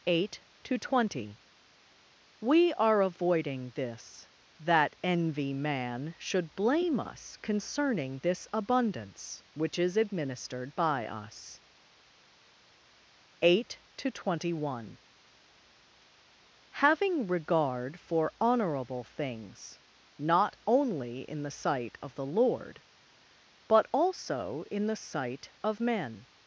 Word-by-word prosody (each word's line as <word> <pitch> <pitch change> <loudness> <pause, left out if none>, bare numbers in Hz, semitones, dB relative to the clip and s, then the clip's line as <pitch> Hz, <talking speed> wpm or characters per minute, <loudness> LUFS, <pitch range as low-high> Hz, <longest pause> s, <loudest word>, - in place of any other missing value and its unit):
Eight 175 +1 +1 0.2
to 255 -1 -1
twenty 145 - -1 1.0
We 320 +8 +6
are 220 -4 +5
avoiding 170 -8 0
this, 120 -4 -8 0.3
that 160 -2 +4
envy 160 -6 0
man 135 +1 -3
should 180 -5 -2
blame 290 - +2
us - - -11
concerning 210 - -2
this 175 +4 -1
abundance 215 - -1
which 160 +3 -2
is 180 +3 +1
administered 140 - -2
by 150 -9 +1
us. 110 +1 -11 1.8
Eight 175 +7 +4 0.2
to 270 - -2
twenty 170 - -2
one 115 -6 -9 1.7
Having 310 - +4
regard 155 -5 0
for 165 -2 0
honorable 155 - +1
things, 115 -5 -9 0.4
not 170 +7 +3
only 170 - +1
in 150 0 -7
the 145 - -6
sight 125 -5 -2
of 140 -2 -11
the 135 -1 -5
Lord, 235 - +1 0.8
but 220 0 +7
also 345 +9 0
in 205 +1 -1
the 220 - 0
sight 130 - -6
of 215 0 -1
men. 155 - -2
170 Hz, 100 wpm, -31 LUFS, 135-215 Hz, 1.8 s, but